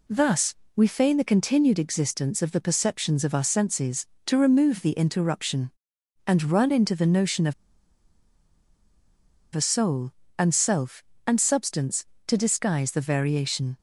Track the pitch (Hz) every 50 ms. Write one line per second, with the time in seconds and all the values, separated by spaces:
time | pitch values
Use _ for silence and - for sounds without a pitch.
0 | _ _ 214 247 294 285 190 - - - - - - - _ - 220 208 - -
1 | 247 277 294 294 269 - 220 190 - - 262 294 294 269 214 170 156 156 - -
2 | 151 - - - 139 135 202 - 170 156 - 175 - 175 165 - - 214 - -
3 | - - 151 139 147 147 147 139 135 - - 214 208 196 - - 139 127 127 -
4 | - _ - _ _ - 262 262 277 269 254 269 294 294 247 202 - 156 - -
5 | 160 160 - 185 170 165 151 _ - - - 135 127 127 _ _ _ _ _ _
6 | _ _ _ _ _ - 185 170 156 147 170 196 247 277 285 254 214 - 196 160
7 | 170 165 180 190 196 180 - - 165 151 143 _ _ _ _ _ _ _ _ _
8 | _ _ _ _ _ _ _ _ _ _ _ _ _ _ _ _ _ _ _ _
9 | _ _ _ _ _ _ _ _ _ _ - 156 147 - - 240 226 185 143 131
10 | 123 131 _ - - - _ - 180 175 156 - - - 208 156 131 131 - -
11 | _ _ - - _ - 240 226 - - 277 277 - - - 160 135 135 - -
12 | - - - - _ - 233 196 220 220 - - - 214 165 143 135 135 - 156
13 | 139 147 147 139 139 143 147 147 139 135 - - 135 127 131 _